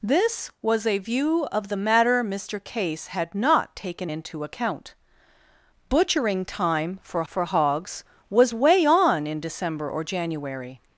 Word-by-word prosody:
"This 370 - +1
was 225 0 +1
a 205 -3 +2
view 280 - 0
of 210 -1 -2
the 205 0 -4
matter 230 +4 +4
Mister 200 0 -5
Case 185 -7 -5
had 170 0 -4
not 290 +10 +3
taken 180 -2 -7
into 155 -1 -7
account. 230 +9 -5 0.9
Butchering 255 - +2
time 170 -1 -2
for 170 -2 -4
for 180 +1 -3
hogs 155 -2 0 0.3
was 240 +3 +5
'way 310 +9 +5
on 310 - +5
in 155 0 -4
December 160 -1 -5
or 155 - -4
January! 145 -7 -6
195 Hz, 140 wpm, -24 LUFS, 160-240 Hz, 0.9 s, was